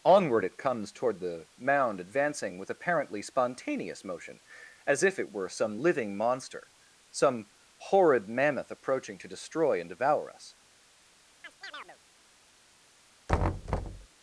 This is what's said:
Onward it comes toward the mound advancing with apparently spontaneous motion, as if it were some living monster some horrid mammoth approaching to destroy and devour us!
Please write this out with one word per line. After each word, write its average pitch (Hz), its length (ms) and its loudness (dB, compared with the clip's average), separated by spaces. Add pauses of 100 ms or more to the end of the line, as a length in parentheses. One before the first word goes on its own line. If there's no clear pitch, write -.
Onward 151 380 8
it 92 140 -6
comes 120 340 -2
toward 110 280 -2
the 85 280 -8 (120)
mound 127 420 2
advancing 120 560 -2
with 95 140 -10
apparently 127 500 -2
spontaneous 127 840 -4
motion, 85 360 -12 (480)
as 139 160 2
if 190 160 2
it 104 120 -4
were 95 180 -4
some 107 280 -2
living 123 400 0
monster 123 540 -4 (420)
some 123 380 2 (280)
horrid 147 500 6
mammoth 123 420 0
approaching 127 480 -6
to 107 100 -14
destroy 110 520 0
and 85 100 -10
devour 107 420 0
us! - 220 -20 (3750)